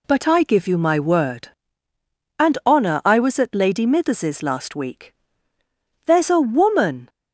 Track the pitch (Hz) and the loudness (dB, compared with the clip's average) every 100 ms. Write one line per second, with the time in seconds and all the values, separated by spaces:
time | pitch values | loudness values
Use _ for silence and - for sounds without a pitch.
0 | - 277 320 339 320 208 185 180 165 151 | -2 -2 2 0 2 0 0 -2 0 0
1 | 147 170 139 120 - _ _ _ _ _ | 0 0 0 -8 -16 _ _ _ _ _
2 | _ _ _ - 311 277 - 294 196 151 | _ _ _ -2 0 0 2 2 2 -2
3 | 196 226 262 262 247 202 190 196 226 311 | 2 2 0 -2 -4 0 0 2 2 0
4 | - - 160 143 147 131 - 147 131 - | -2 -4 -4 -4 -6 -6 -8 -8 -10 -10
5 | - _ _ _ _ _ _ _ _ _ | -20 _ _ _ _ _ _ _ _ _
6 | - 349 339 349 247 247 415 403 185 127 | 0 2 2 0 2 2 2 2 -2 -4
7 | 123 _ _ | -16 _ _